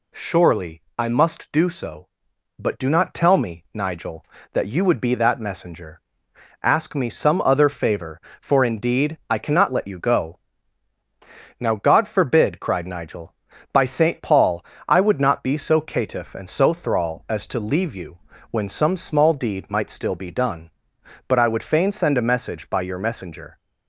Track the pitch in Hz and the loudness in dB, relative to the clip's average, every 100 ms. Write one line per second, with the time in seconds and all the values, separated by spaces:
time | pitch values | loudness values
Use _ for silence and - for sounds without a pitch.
0 | _ - - 170 170 110 87 80 _ - | _ -10 0 4 4 4 -4 -10 _ -4
1 | 117 123 165 - - 147 175 - 87 78 | -2 2 2 0 -2 0 0 -2 -10 -10
2 | - _ _ _ _ - 104 - 131 160 | -20 _ _ _ _ -6 -6 -2 0 2
3 | 185 - 170 185 101 82 _ 107 95 90 | 0 2 4 4 0 -8 _ -6 -6 -4
4 | 92 82 _ - - - 101 131 190 127 | -8 -10 _ -20 -4 -4 0 0 2 2
5 | 120 117 113 123 107 92 90 82 80 76 | 0 2 2 0 -6 -8 -10 -12 -14 -18
6 | _ _ _ _ - _ 113 151 - 147 | _ _ _ _ -20 _ 0 0 -2 -4
7 | 123 - 151 185 127 135 147 - 123 101 | -4 0 2 2 2 4 2 2 -2 -2
8 | 82 80 - - - 139 123 110 120 123 | -4 -14 -20 -20 0 2 2 0 0 0
9 | 147 156 _ 110 - 151 196 127 98 92 | -2 -4 _ -4 0 0 2 0 -4 -4
10 | 120 117 82 82 _ _ _ _ _ _ | 0 0 -2 -12 _ _ _ _ _ _
11 | _ _ - - - _ 120 107 143 180 | _ _ -20 -20 -20 _ -2 0 4 4
12 | 208 - 143 160 120 - - 92 87 90 | 4 0 4 4 2 0 -2 -2 -2 -8
13 | 82 90 82 _ _ - - 135 135 - | -8 -12 -14 _ _ -20 0 2 2 2
14 | 160 - - 147 101 87 - - - 170 | 0 0 2 4 4 0 -10 -16 2 2
15 | 208 151 139 - 131 143 - 160 156 135 | 4 2 2 0 -2 -4 0 0 0 -4
16 | 107 95 85 - 95 - 143 170 - 98 | -4 -8 -10 -12 -10 2 2 2 -2 0
17 | 85 80 - 107 - 123 107 151 180 98 | 0 -6 -4 -6 -4 -6 -2 -2 -2 -6
18 | 78 87 _ - - 113 101 - 151 180 | -12 -14 _ -20 -6 -4 -2 0 0 0
19 | - 147 156 147 117 95 - 104 110 - | -2 2 2 2 -2 -4 -4 -4 -2 -4
20 | 110 90 92 85 123 82 80 _ _ _ | -4 -4 -6 -2 -2 -4 -12 _ _ _
21 | - - _ 120 120 113 - 156 190 - | -20 -20 _ 2 2 0 0 0 0 0
22 | 160 131 117 123 - 85 - 95 92 92 | 0 0 0 -2 -4 -10 -4 -4 -2 -4
23 | 107 117 92 82 76 _ _ _ | -4 -4 -10 -12 -16 _ _ _